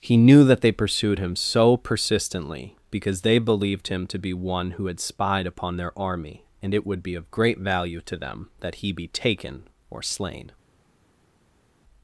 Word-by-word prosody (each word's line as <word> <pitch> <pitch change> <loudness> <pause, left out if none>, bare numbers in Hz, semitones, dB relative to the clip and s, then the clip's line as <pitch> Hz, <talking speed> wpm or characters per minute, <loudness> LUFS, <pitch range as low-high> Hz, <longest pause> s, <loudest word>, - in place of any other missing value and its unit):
He 120 - +3
knew 135 +5 +11
that 130 -2 +5
they 115 - +5
pursued 105 -1 0
him 90 -2 -5
so 115 +4 +5
persistently - - -3 0.2
because 100 -2 -4
they 115 +3 +5
believed 105 -4 -1
him 90 -1 -5
to 100 - -7
be 95 0 -6
one 90 0 -4
who 95 +3 -7
had 85 -2 -8
spied 100 -1 -2
upon 90 0 -7
their 85 +1 -8
army 90 -6 -7 0.2
and 95 0 -5
it 105 -1 -1
would 95 -4 -5
be 90 -1 -7
of 85 0 -13
great 115 -1 +1
value 90 -3 -3
to - - -10
them - - -12
that - - -8
he 100 -1 -5
be 85 0 -10
taken - - -3 0.3
or - - -14
slain. - - -6
95 Hz, 180 wpm, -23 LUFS, 90-105 Hz, 0.3 s, knew